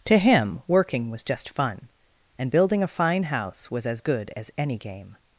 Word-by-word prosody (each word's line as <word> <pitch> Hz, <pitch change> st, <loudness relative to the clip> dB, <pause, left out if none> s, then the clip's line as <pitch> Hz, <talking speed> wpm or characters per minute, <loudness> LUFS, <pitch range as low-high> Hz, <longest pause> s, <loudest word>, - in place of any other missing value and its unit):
To 220 Hz, -, +7 dB
him, 210 Hz, -, +4 dB
working 140 Hz, -11 st, +2 dB
was 115 Hz, 0 st, -7 dB
just -, -, -4 dB
fun. -, -, -4 dB, 0.5 s
And 130 Hz, 0 st, -4 dB
building 190 Hz, +6 st, +4 dB
a 190 Hz, -, +1 dB
fine 175 Hz, +2 st, +1 dB
house 130 Hz, -, -2 dB
was 120 Hz, 0 st, -4 dB
as 115 Hz, -1 st, -2 dB
good 120 Hz, -6 st, -2 dB
as 110 Hz, +1 st, -9 dB
any 145 Hz, -5 st, -3 dB
game. 100 Hz, -2 st, -14 dB
130 Hz, 190 wpm, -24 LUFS, 115-180 Hz, 0.5 s, To